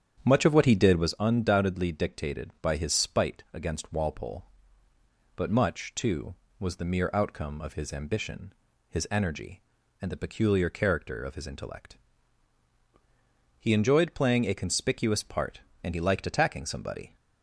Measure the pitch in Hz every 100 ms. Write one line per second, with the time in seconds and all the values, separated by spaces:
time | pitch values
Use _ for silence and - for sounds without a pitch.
0 | _ _ 120 139 165 151 135 101 98 87
1 | 82 - 107 117 110 101 98 90 90 78
2 | 85 - 76 69 - - 80 78 78 -
3 | - - 85 - - 82 82 78 - 78
4 | 78 - 58 - - - _ _ _ _
5 | _ _ _ - 85 113 92 - - -
6 | 117 78 55 - _ _ 92 - 87 90
7 | 90 101 104 - 76 73 71 - 76 73
8 | 73 107 - - 92 _ _ _ _ 82
9 | - 104 92 73 50 92 _ _ _ _
10 | 92 80 80 - 110 98 85 - 104 80
11 | - 58 67 - 71 67 - - - -
12 | _ _ _ _ _ _ _ _ _ _
13 | _ _ _ _ _ _ 117 107 107 143
14 | 170 - 131 120 101 98 92 - - -
15 | 113 104 - - 69 - - _ 87 87
16 | 87 95 - - 160 - 67 - 50 -
17 | - _ _ _